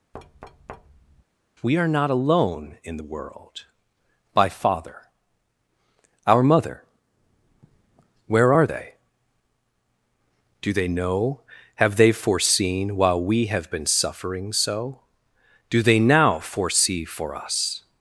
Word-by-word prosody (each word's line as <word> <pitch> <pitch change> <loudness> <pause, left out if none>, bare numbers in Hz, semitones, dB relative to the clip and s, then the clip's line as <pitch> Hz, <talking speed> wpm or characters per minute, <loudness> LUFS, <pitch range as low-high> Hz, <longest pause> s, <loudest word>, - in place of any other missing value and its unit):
We 125 +7 0
are 170 -1 0
not 145 -2 0
alone 125 - -1
in 80 -1 -11
the 75 - -11
world. 75 - -15 0.7
By - - +3
father, - - -4 1.3
our 120 +3 +5
mother, 155 +4 +2 1.4
where 120 +4 +4
are 160 +1 +5
they? 135 - -7 1.7
Do 100 - -3
they 95 -3 -2
know? 95 +9 -3 0.3
Have 110 -2 +1
they 115 0 +7
foreseen 100 -3 0
while 90 -2 +2
we 110 +5 -1
have 105 -7 -5
been - - -8
suffering 95 +3 -2
so? 120 +6 -2 0.7
Do 115 0 +1
they 115 -1 +4
now 150 +7 +4
foresee 90 -4 0
for 80 - -10
us?" - - -3
110 Hz, 105 wpm, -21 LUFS, 95-130 Hz, 1.7 s, they